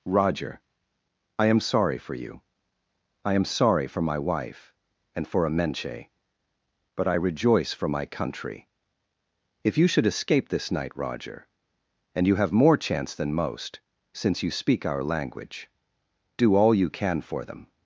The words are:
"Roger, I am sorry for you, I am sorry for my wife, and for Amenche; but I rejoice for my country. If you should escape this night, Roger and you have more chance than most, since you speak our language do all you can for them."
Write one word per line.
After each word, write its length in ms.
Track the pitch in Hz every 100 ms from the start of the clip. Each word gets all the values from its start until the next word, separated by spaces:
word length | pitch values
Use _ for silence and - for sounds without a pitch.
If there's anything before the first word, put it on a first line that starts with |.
"Roger, 540 | - 98 98 - 60 - _ _ _ _ _ _ _ -
I 80 |
am 140 | 110 110
sorry 400 | - 120 90 65
for 160 | -
you, 260 | 65 57 - _ _ _ _ _ _ _ _
I 120 | 101
am 100 | 98
sorry 420 | 92 - 120 87 67
for 140 | 95
my 160 | 80 76
wife, 560 | 71 80 58 - - _ _ _ _
and 120 | - 78
for 180 | 98
Amenche; 640 | 80 80 82 67 69 58 - _ _ _ _ _ _ _ _
but 120 | - 92
I 60 |
rejoice 580 | 87 90 78 117 107 73
for 140 | - 80
my 200 | 71 71
country. 600 | - 69 - 60 50 _ _ _ _ _ _ _ _ _ _
If 140 | 107 143
you 80 |
should 220 | 175 - 110
escape 420 | - - 147 -
this 220 | 85 -
night, 200 | 82 67
Roger 520 | - 65 58 58 55 _ _ _ _ _ _ _
and 140 | - 92
you 80 |
have 160 | 98 95
more 240 | 101 151
chance 400 | 151 - 78 67
than 180 | - 73
most, 460 | 80 76 57 - - _ _ _
since 320 | - 110 90
you 80 | 87
speak 340 | - - 120
our 160 | 92 71
language 680 | 69 80 69 - - - - _ _ _ _ _ _
do 200 | - 117
all 180 | 98 110
you 160 | 107 87
can 320 | - 98 82
for 240 | - 73
them." 220 | 58 - - _